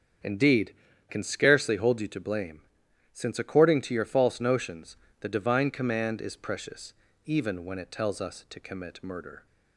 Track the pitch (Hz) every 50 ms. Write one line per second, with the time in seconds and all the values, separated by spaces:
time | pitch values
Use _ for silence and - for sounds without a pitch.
0 | _ _ _ _ - 98 101 101 135 147 135 110 95 - - _ _ _ _ _
1 | _ _ - 107 98 - - - 139 139 143 131 - - 110 90 101 120 123 113
2 | 107 95 - 95 87 98 104 107 95 82 78 76 _ _ _ _ _ _ _ _
3 | _ _ _ - - 120 107 - 113 - - 147 160 165 160 135 - - 123 113
4 | 104 - - 135 127 120 - - 120 123 131 120 - - 87 80 76 - - _
5 | - _ _ _ - 104 101 107 92 120 120 131 143 139 - - 131 123 113 113
6 | 113 113 113 101 104 101 - _ - - 101 - - - - - - - _ _
7 | _ _ _ _ _ 156 156 156 120 110 92 90 85 92 95 92 87 _ - -
8 | 113 104 92 - 98 85 - - - _ - 87 - - 95 92 90 85 - -
9 | - 95 92 87 78 71 71 - _ _ _ _ _ _ _